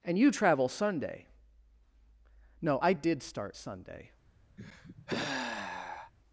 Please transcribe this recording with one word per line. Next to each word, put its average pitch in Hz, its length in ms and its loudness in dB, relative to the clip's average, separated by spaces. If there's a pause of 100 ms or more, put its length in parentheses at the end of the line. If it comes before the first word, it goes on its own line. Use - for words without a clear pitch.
"And 175 140 0
you 262 140 8
travel 156 360 4
Sunday!" 131 600 -4 (1300)
"No; 147 180 2
I 175 140 6
did 156 320 0
start 101 340 -8
Sunday." - 580 -14 (2250)